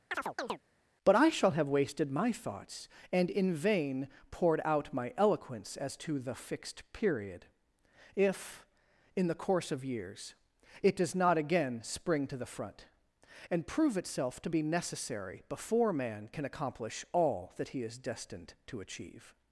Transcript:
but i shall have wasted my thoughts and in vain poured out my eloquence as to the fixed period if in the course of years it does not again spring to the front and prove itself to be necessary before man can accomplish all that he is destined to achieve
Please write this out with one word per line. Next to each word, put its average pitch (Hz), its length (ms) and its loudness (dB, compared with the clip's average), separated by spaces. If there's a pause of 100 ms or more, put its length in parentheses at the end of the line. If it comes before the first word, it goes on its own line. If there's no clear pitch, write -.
(1040)
but 196 120 8
i 302 140 8
shall 208 220 4
have 147 180 2
wasted 139 420 2
my 202 200 0
thoughts - 560 -8 (240)
and 180 180 4
in 185 240 2
vain 143 540 0 (220)
poured 160 340 4
out 156 300 0
my 123 220 -2
eloquence 151 600 0
as 139 220 -6
to 147 220 -4
the 123 140 -6
fixed - 580 -12
period 107 540 -2 (720)
if - 500 0 (500)
in 185 120 4
the 165 60 2
course 175 380 0
of 135 120 -4
years 110 500 -6 (480)
it 190 140 6
does 180 200 0
not 175 220 6
again 147 440 2
spring 143 460 0
to 143 80 -8
the 123 100 -6
front - 420 -10 (640)
and 170 180 0
prove 302 280 2
itself - 460 -2
to 175 80 -4
be 160 140 2
necessary 143 840 -4
before 220 440 2
man 113 360 -2
can 151 160 -6
accomplish 123 680 -6
all 120 440 2
that 147 140 -6
he 135 140 -4
is 113 140 -8
destined 110 560 -10 (120)
to 113 140 -10
achieve - 540 -14 (180)